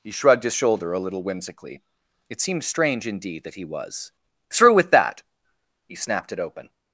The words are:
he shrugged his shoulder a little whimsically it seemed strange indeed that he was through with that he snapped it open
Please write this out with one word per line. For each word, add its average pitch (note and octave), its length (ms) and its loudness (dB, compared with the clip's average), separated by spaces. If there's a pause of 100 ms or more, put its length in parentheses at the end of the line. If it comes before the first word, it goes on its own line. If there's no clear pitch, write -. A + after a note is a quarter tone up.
he A2 80 -14
shrugged B2 320 4
his A#2+ 120 -2
shoulder G2 400 0
a F#2 60 -2
little F#2 240 -6
whimsically F2+ 580 -10 (480)
it - 120 -12
seemed F3+ 220 -4
strange C3+ 420 -2
indeed F#2+ 380 -8
that D#2+ 120 -14
he F#2 100 -12
was - 460 -12 (400)
through A#3 220 6
with F3+ 180 4
that - 320 4 (640)
he F#2 80 -18
snapped - 360 -4
it F#2 80 -6
open D#2 300 -8 (240)